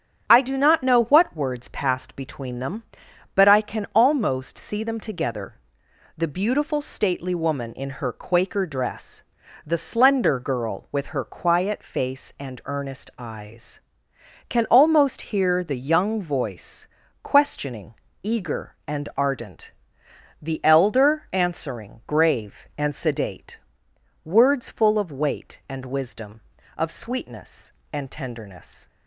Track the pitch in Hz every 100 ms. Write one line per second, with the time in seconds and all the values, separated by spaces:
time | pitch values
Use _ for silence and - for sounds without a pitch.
0 | _ _ _ 240 247 269 285 320 262 247
1 | 226 294 359 160 135 123 - - 143 127
2 | - - 131 - 131 123 131 214 _ -
3 | - - - - 202 208 208 220 - 220
4 | 254 302 165 131 131 - - 208 220 226
5 | - 170 131 110 98 _ _ _ _ _
6 | _ - 160 151 208 262 294 294 277 -
7 | 196 180 185 175 160 143 117 - 135 131
8 | 135 - - 175 185 202 175 139 120 -
9 | - - _ _ - - 151 165 - 226
10 | 262 277 185 131 135 127 113 101 _ 143
11 | - 143 - - 175 170 190 214 - 151
12 | 127 131 - - 139 127 - 143 139 131
13 | - - 120 110 107 107 - - _ _
14 | _ _ - - _ 233 226 240 320 311
15 | 185 - - 202 185 180 170 127 135 165
16 | 202 220 165 139 113 90 - - - _
17 | _ _ - 285 294 - - 117 90 -
18 | _ _ 208 233 170 123 - _ - 147
19 | 143 - 139 127 107 85 - _ _ _
20 | _ - - _ 151 160 151 160 202 233
21 | 285 302 - 190 180 175 151 120 104 113
22 | - 151 160 127 104 - - - 147 -
23 | 160 151 120 92 - - _ _ _ _
24 | _ _ 156 196 262 277 - - 214 214
25 | 180 135 147 110 - - - 135 135 135
26 | 127 - 104 110 _ _ _ - 156 -
27 | - 247 - 113 - - - _ _ 147
28 | 135 - 131 117 104 90 - - - _